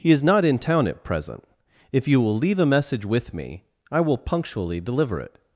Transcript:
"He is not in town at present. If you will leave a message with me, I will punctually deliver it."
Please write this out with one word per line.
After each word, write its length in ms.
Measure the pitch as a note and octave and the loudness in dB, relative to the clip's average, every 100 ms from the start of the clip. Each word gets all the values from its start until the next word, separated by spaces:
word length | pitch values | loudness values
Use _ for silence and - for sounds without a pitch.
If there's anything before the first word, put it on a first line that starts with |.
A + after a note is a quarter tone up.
"He 80 | E3 | 4
is 140 | D3+ | 4
not 200 | D3 G#3 | 4 4
in 140 | E3+ B2+ | 2 0
town 300 | - E3 G#2 | 0 0 0
at 160 | C2+ | -4
present. 400 | - D#2+ C#2+ A#1 _ _ _ _ _ | -4 -6 -4 -14 _ _ _ _ _
If 160 | C3 C#3+ | -2 2
you 120 | C3+ | 2
will 160 | A2 | 4
leave 220 | A2 E3 G3 | 2 0 2
a 80 | |
message 400 | D#3 C#3 C#3 B2 | 4 2 0 -6
with 300 | G2+ A#2+ - | -2 -2 -2
me, 300 | E2 B1+ E2+ _ _ _ | -10 -10 -14 _ _ _
I 100 | D3+ | -2
will 160 | D#3+ B2+ | 0 -2
punctually 640 | - E3+ - A2 E2+ F2 | -2 -4 -4 -6 -4 -4
deliver 400 | F#2+ B2+ C#3 E2 | -4 -2 -2 -4
it." 180 | G#1 _ _ | -8 _ _